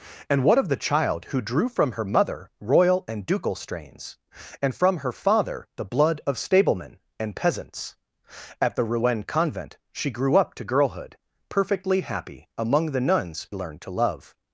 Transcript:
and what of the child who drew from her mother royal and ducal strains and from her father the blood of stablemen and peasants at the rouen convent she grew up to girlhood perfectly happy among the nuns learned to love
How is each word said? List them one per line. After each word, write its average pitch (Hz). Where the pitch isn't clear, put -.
and 139
what 190
of 233
the 143
child 117
who 127
drew 135
from 151
her 110
mother 98
royal 180
and 110
ducal 117
strains -
and 135
from 185
her 135
father 117
the 110
blood 147
of 135
stablemen 104
and 107
peasants -
at 123
the 127
rouen 117
convent 107
she -
grew 131
up -
to 120
girlhood 101
perfectly 190
happy 95
among 139
the 131
nuns 123
learned 82
to -
love 92